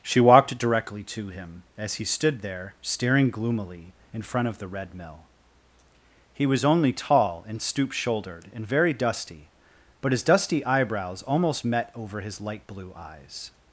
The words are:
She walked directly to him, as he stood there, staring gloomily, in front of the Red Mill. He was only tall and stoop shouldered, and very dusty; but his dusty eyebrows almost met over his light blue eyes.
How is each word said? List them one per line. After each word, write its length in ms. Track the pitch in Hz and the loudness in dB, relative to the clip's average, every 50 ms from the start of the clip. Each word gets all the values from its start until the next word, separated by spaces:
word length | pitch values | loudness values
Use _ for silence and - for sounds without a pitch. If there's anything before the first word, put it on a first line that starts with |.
She 180 | _ - - 127 | _ 2 4 6
walked 380 | 120 120 123 135 135 - 135 | 10 12 12 10 10 6 -6
directly 460 | 120 120 117 113 113 - - 104 104 98 | -2 0 0 0 0 -2 -4 -12 -12 -12
to 240 | - - 110 104 | -10 -10 -8 -8
him, 360 | 98 90 95 90 85 82 87 - _ _ | -8 -10 -12 -12 -12 -16 -18 -20 _ _
as 180 | - 107 104 - | -10 -8 -8 -6
he 100 | - 110 | -6 -4
stood 360 | - - - 151 156 143 113 | -4 -2 0 0 0 0 -2
there, 340 | 98 101 92 90 92 98 - _ | -8 -10 -8 -10 -10 -12 -16 _
staring 480 | - - - - 123 123 131 139 135 123 | -6 -6 -4 -2 2 4 4 4 4 2
gloomily, 680 | - 110 113 117 117 110 101 90 90 87 82 90 - _ - _ - | 0 -2 -2 -2 -2 -2 -4 -8 -12 -16 -16 -20 -20 _ -20 _ -12
in 80 | 117 | -10
front 260 | 104 - - 123 120 | -10 -4 -2 -2 -2
of 120 | 117 107 - | -2 -4 -6
the 80 | 101 | -10
Red 260 | 92 95 98 95 90 90 | -10 -8 -10 -10 -10 -12
Mill. 320 | 90 85 80 76 76 - _ _ _ _ _ _ _ _ _ _ _ _ _ _ _ _ _ _ _ _ _ _ | -14 -14 -14 -16 -18 -20 _ _ _ _ _ _ _ _ _ _ _ _ _ _ _ _ _ _ _ _ _ _
He 120 | - 143 | -2 0
was 180 | 135 135 123 131 | 2 2 2 4
only 300 | 143 160 170 156 127 123 | 4 4 6 4 2 0
tall 500 | - - - 147 131 110 92 82 85 - | -2 0 2 4 4 4 2 -4 -10 -12
and 140 | 110 107 107 | -12 -10 -6
stoop 300 | - - - - 139 131 | -6 -4 -2 -2 -2 -2
shouldered, 580 | - - - 123 113 107 95 95 85 82 85 98 - | -4 -6 -2 -2 -2 -2 -4 -8 -14 -14 -18 -16 -12
and 120 | 117 110 | -12 -6
very 280 | 101 127 147 175 170 143 | 0 2 2 2 2 2
dusty; 560 | 113 127 117 110 - - - 85 76 73 _ _ _ _ _ _ _ _ _ _ _ | 0 0 -2 -2 -2 -8 -12 -14 -20 -20 _ _ _ _ _ _ _ _ _ _ _
but 120 | - 135 131 | 0 0 0
his 100 | 117 - | 2 4
dusty 420 | - 170 190 - - 180 147 - | 4 4 4 4 0 -2 -2 0
eyebrows 580 | 127 131 135 131 101 117 101 92 90 92 92 - | 0 2 2 2 0 -2 -6 -6 -6 -10 -10 -4
almost 420 | - 139 165 180 160 143 - - | -2 0 2 2 0 -2 -2 -2
met 260 | 120 120 117 117 - - | 0 0 0 -2 -4 -10
over 260 | 117 110 101 101 104 | -12 -12 -8 -8 -8
his 180 | 98 110 98 - | -8 -8 -10 -8
light 260 | 104 107 107 104 _ | -8 -8 -8 -10 _
blue 280 | - 101 98 92 92 - | -14 -14 -14 -14 -14 -16
eyes. 560 | - 82 78 80 73 69 73 - - - - _ _ _ _ | -16 -16 -16 -18 -20 -20 -18 -16 -16 -16 -16 _ _ _ _